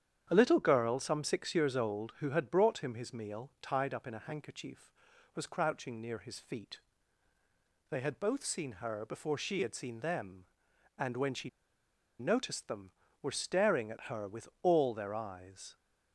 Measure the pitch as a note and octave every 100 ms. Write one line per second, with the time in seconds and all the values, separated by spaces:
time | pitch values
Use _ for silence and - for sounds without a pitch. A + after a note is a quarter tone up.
0 | _ _ _ F3 B3 E4+ - C3 A#2 C3
1 | - D3+ C#3+ - - E3+ D3 B2+ A2+ G#2
2 | A2+ - C#3+ D3+ B2 F3 A3 A3 C#3 A2+
3 | A#2+ B2 G#2 G#2 C3 _ - C3+ C#3 B2
4 | C3 A2 - D3 - - C3 B2 - _
5 | _ - _ - - - D#3 - - A2+
6 | A#2 A2+ - - - A#2+ G2+ - _ _
7 | _ _ _ _ _ _ _ _ _ C#3
8 | C#3 C#3+ G3+ C4+ - - C#3+ G#2 A#2 G#2+
9 | A2 - D#3 C#3+ - F#3+ A#2 - B2+ A2+
10 | D3+ E3+ G2 F#2 F2+ _ _ _ _ -
11 | C3 A#2+ C#3 B2+ B2+ _ _ _ _ _
12 | _ - B2+ A#3+ - - - G#2+ F#2+ _
13 | _ _ C#3+ - - F3+ G#3+ D#3 G#2+ A2+
14 | - A2+ G2+ A2 - _ F3+ E3 C3+ A2
15 | G2+ G#2+ G#2+ F#2 F#2 F#2+ - - _ _
16 | _